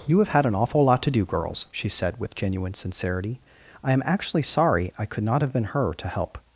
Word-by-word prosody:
"You 165 +6 +4
have 210 -2 +4
had 145 -1 +4
an 115 -6 +1
awful 120 +8 +3
lot 125 -1 +5
to 150 - +1
do, 110 -7 +2
girls," - - -3
she - - -4
said - - 0
with - - -8
genuine 95 -1 -4
sincerity. 95 +5 -2 0.4
"I 130 - +2
am 135 0 +2
actually 170 -2 0
sorry 125 - +3
I 110 - -4
could 105 +1 -6
not 120 +7 +1
have 145 -3 -1
been 125 -4 0
her 100 - -1
to - - -8
help." - - -5
125 Hz, 240 wpm, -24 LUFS, 100-145 Hz, 0.4 s, lot